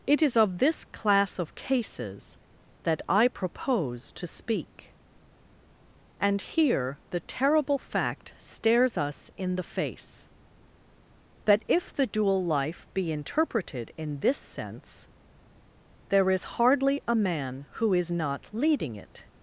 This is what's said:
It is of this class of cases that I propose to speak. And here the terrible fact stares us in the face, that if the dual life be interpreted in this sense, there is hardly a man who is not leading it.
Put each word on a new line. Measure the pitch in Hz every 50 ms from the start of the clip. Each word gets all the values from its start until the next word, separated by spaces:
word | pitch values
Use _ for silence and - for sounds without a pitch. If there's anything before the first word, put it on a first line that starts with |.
| _
It | - 294 285
is | 320 277 -
of | 233 220 190 180 175
this | 247 302 330 - -
class | _ - - - 214 202 196 202 190 - -
of | 170 - -
cases | - - - 269 247 220 - - - 120 101 98 110 - - - - - _ - - - - - _ -
that | 170 160 - -
I | - 160 202 233
propose | 247 - - 190 175 - - - 277 254 208 151 123 120 120 - - -
to | - -
speak. | 165 - - - - 226 185 - - - - - - - _ - - _ - - - - _ - - - - - - - _ - - - - - - _ -
And | 202 202 202 202
here | - - - 320 311 277 190 139 123 131 143 - - _
the | - 175
terrible | - - - - 254 285 302 311 285 - 285 262
fact | - - - 190 147 123 135 - - - -
stares | - - - - - - 226 233 240 254 247 -
us | 180 147 143 147 - - - -
in | - 185 185 185
the | 180 170
face, | - - 196 156 127 101 - - - - - - - - - - - - - - - - - - - - - - _ - - _ - - - -
that | - 202 220 -
if | - 302 349 - - -
the | - 269
dual | 214 - 220 214 196 196 190 180
life | 175 156 143 135 151 175 - - - -
be | 196 185 165
interpreted | 156 151 147 - - 302 320 - - 214 - - - 127 117 - -
in | - 160 151 147 139
this | 143 233 285
sense, | - - - - - 110 101 101 123 - - - - - - - - - - - - - - - - - - - - _ _ - - - -
there | 196 196 190 190
is | 190 185 - - - -
hardly | 233 247 277 262 262 277 277 277 _
a | - 233
man | 220 208 190 170 151 139 131 127 135 143 - -
who | - 226 214 190
is | 180 175 165
not | 175 170 160 143 139 131 - -
leading | - 220 269 320 311 233 170 127 110
it. | 104 - - - - - - _ -